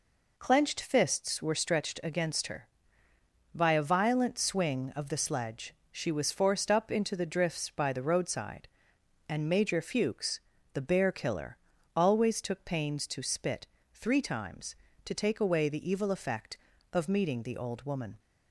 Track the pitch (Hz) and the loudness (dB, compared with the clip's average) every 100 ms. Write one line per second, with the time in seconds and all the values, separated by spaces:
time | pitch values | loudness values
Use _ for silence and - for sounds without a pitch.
0 | _ _ _ _ - 262 294 - - 254 | _ _ _ _ 4 6 6 -2 2 4
1 | 165 - - - 156 156 - 165 - - | 4 2 -4 -4 -2 -2 2 0 0 -6
2 | 165 160 160 - - - - _ _ _ | -4 -2 -2 -2 -4 -10 -14 _ _ _
3 | _ _ _ _ _ 151 165 156 147 180 | _ _ _ _ _ 0 2 4 4 4
4 | 220 254 247 - - 190 165 131 131 - | 4 4 0 0 -2 0 0 0 -4 -6
5 | 143 156 - 143 113 113 - _ _ - | -4 -4 -2 -2 -4 -8 -16 _ _ -6
6 | 170 147 139 - 196 196 - 214 - 214 | -2 0 -2 2 2 2 2 2 2 -2
7 | 202 180 170 175 175 - - - 143 127 | -2 -2 -2 2 0 0 -8 -2 0 0
8 | 135 175 175 - 104 - - _ _ _ | 2 2 2 -4 -6 -12 -18 _ _ _
9 | _ _ - 156 151 185 208 170 - 247 | _ _ -6 -2 2 2 2 0 0 0
10 | 151 - - - _ _ _ - 135 180 | 0 0 -6 -8 _ _ _ -8 2 4
11 | 190 - 139 90 64 - _ _ _ - | 4 0 -4 -4 -6 -14 _ _ _ 4
12 | 180 214 226 214 - 190 - 165 147 147 | 4 6 2 0 -4 -6 -4 -2 -2 -4
13 | - - 127 - 151 120 - _ _ - | -6 -6 -6 -4 -4 -6 -10 _ _ -8
14 | 220 277 - 123 95 - - - _ _ | 0 0 0 -6 -6 -10 -14 -16 _ _
15 | - 180 208 220 202 165 151 151 170 190 | -8 -2 -2 0 2 2 2 0 -2 -2
16 | 202 190 - 113 - - _ _ _ 180 | 0 -2 -4 -6 -8 -20 _ _ _ -2
17 | 160 196 185 120 120 117 123 120 135 135 | 0 0 2 -2 -4 -6 -6 -6 -6 -6
18 | 110 107 _ _ _ | -6 -12 _ _ _